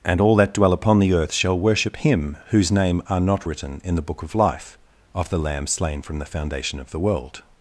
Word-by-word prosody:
And 90 0 +1
all 105 +2 +6
that 100 -1 +5
dwell 95 -3 +4
upon 110 +3 +4
the 95 -1 +4
earth 80 -3 +1
shall 90 -1 +1
worship 110 +1 +1
him, 75 0 0
whose 100 -6 +3
name 90 -3 +1
are 95 -2 -1
not 95 -1 0
written 75 -3 -8
in 90 -2 -3
the 80 - -1
book - - -9
of - - -12
life - - 0 0.4
of - - -4
the - - -1
Lamb 75 -2 -4
slain 75 -2 -2
from 75 -1 -9
the 70 - -8
foundation 75 -2 -6
of 65 0 -15
the 80 - -8
world. 90 -10 -3
90 Hz, 235 wpm, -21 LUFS, 75-100 Hz, 0.4 s, all